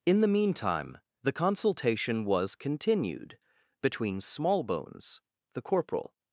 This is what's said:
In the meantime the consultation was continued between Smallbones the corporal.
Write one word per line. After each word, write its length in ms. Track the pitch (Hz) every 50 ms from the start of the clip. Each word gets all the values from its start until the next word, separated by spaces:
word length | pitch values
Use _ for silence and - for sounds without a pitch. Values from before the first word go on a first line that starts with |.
| _
In 180 | 170 185 208
the 60 | 214
meantime 680 | 208 202 208 208 202 175 - 113 98 85 78 71 65 65 - _ _ _ _ -
the 100 | 135 -
consultation 880 | - 165 190 208 - - 214 175 - - 123 113 107 - - 113 113 107
was 320 | 101 98 90 92 98 -
continued 840 | _ - 139 151 147 - 220 220 202 131 90 71 - - - - _ _ _ _ _ _ _ _ _
between 380 | - 131 - - 117 104 95 98
Smallbones 1000 | - - - - 151 175 202 185 135 101 92 78 - - - - - - - - _ _ _ _ _ _ _
the 60 | 127
corporal. 540 | - - 190 180 156 - - 73 - - _ _ _ _